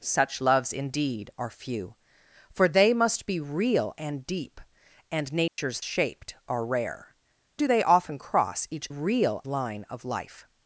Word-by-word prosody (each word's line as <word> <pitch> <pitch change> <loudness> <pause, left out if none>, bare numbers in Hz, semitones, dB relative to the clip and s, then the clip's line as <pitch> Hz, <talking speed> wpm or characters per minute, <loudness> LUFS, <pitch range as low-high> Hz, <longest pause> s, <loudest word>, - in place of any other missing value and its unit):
Such 135 -1 +1
loves 130 0 +4
indeed 135 -5 -3
are 120 -2 -5
few. 110 -6 -8 0.6
For 185 - +5
they 195 +7 +7
must 230 -1 +2
be 190 -4 -2
real 160 +11 0
and 145 -4 -7
deep, 175 -5 -6 0.5
and 150 -3 -2
natures 160 -7 -1
shaped - - -2
are 120 -2 -2
rare, 120 0 -4 0.4
do 295 - +1
they 235 -5 +5
often 175 -6 +5
cross - - 0
each 160 -2 -6
real 175 +12 0
line 125 -7 -4
of - - -11
life. - - -7
145 Hz, 145 wpm, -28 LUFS, 130-180 Hz, 0.6 s, they